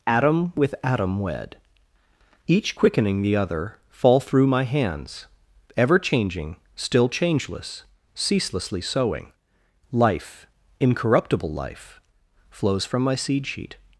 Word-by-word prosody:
Atom 155 Hz, +9 st, +3 dB
with 140 Hz, -2 st, +1 dB
atom 100 Hz, -7 st, -1 dB
wed, 95 Hz, -3 st, -7 dB, 0.9 s
Each 180 Hz, +7 st, +2 dB
quickening 105 Hz, -, +2 dB
the 105 Hz, +1 st, +1 dB
other, 85 Hz, -6 st, -3 dB
Fall 130 Hz, +2 st, +5 dB
through 135 Hz, 0 st, +3 dB
my 130 Hz, -1 st, +3 dB
hands, 115 Hz, -, -4 dB, 0.5 s
ever 145 Hz, +11 st, +5 dB
changing, 95 Hz, -, -2 dB, 0.2 s
still 120 Hz, 0 st, +2 dB
changeless 145 Hz, +1 st, -3 dB, 0.3 s
Ceaselessly -, -, -2 dB
sowing, -, -, -2 dB, 0.6 s
Life, -, -, 0 dB, 0.3 s
incorruptible 120 Hz, -, +2 dB
life, 70 Hz, -3 st, -11 dB, 0.5 s
Flows 95 Hz, -2 st, -1 dB
from 125 Hz, 0 st, -2 dB
my 130 Hz, 0 st, +1 dB
seed 140 Hz, +1 st, -2 dB
sheet. -, -, -8 dB
125 Hz, 110 wpm, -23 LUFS, 95-140 Hz, 0.9 s, Fall